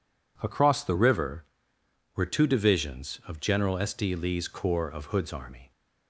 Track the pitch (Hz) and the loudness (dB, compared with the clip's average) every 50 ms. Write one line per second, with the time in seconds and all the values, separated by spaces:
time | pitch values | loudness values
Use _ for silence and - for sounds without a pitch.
0 | _ _ _ _ _ _ _ - - 107 - - 147 147 139 - - - - - | _ _ _ _ _ _ _ -6 -6 -6 2 4 4 4 4 2 0 -2 2 4
1 | 110 127 117 87 73 67 71 80 - _ _ _ _ _ _ _ _ _ _ _ | 4 4 4 2 -2 -4 -6 -10 -14 _ _ _ _ _ _ _ _ _ _ _
2 | _ _ _ - 92 - - - 151 135 135 113 98 107 98 85 - 71 65 64 | _ _ _ -2 -2 -2 2 0 2 2 2 4 4 4 4 4 0 -6 -8 -10
3 | 65 - - - _ - 85 78 - - 98 101 104 95 92 90 101 104 - - | -10 -12 -14 -14 _ -12 -10 -6 0 0 2 2 2 0 0 0 -2 -4 -2 -4
4 | 107 95 92 85 85 90 90 87 85 - - - - 92 87 85 82 73 76 78 | -2 -2 -2 -2 -2 -2 -2 -2 -4 -6 -8 -4 -2 0 0 0 -2 -4 -6 -10
5 | 73 - - 98 82 - 85 71 67 62 62 - 69 _ _ _ _ _ _ _ | -8 -2 -2 -2 -2 -2 -8 -10 -10 -12 -16 -18 -20 _ _ _ _ _ _ _
6 | _ | _